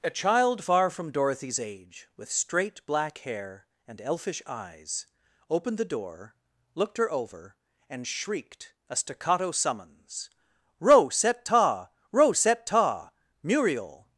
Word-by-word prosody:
A - - 0
child 245 +4 +2
far 180 0 +3
from 180 -3 -9
Dorothy's 135 -3 -1
age, 95 -4 -12
with - - -16
straight 185 +4 -1
black 150 +1 -2
hair, 95 -1 -10 0.2
and - - -18
elfish - - -5
eyes, 80 -2 -8 0.4
opened 215 +8 -2
the 225 - -1
door, 100 - -10 0.4
looked 200 +4 -3
her 230 - +1
over, 115 - -8 0.3
and 125 -2 -10
shrieked 450 - -7
a - - -9
staccato 180 +2 -1
summons. - - -4 0.5
"Ro 290 - +8
set 240 +2 +1
ta! 235 +2 +3 0.2
Ro 300 +1 +7
set 230 +1 +3
ta 370 - +1 0.3
Muriel!" - - -1
180 Hz, 130 wpm, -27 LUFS, -, 0.5 s, Ro